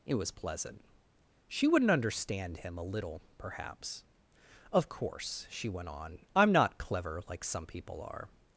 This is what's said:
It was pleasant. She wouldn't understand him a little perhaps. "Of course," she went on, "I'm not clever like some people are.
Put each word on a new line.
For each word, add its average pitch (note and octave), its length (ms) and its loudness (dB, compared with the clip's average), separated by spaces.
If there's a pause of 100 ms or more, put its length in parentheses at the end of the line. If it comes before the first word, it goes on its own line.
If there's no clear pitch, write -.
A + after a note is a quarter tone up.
It C#3 100 0
was F#2+ 160 0
pleasant. - 560 -8 (640)
She - 180 2
wouldn't D4 240 8
understand G2+ 680 0
him F2 200 -8
a F2 40 -6
little F2+ 400 -4 (140)
perhaps. - 680 -10 (680)
"Of F#3 180 4
course," - 640 -8
she - 180 -6
went F2+ 200 -6
on, D#2+ 480 -12
"I'm G#3 160 8
not C#3+ 260 6
clever F2 500 -4
like F2 140 -8
some E2 240 -6
people - 360 -10
are. - 280 -10 (260)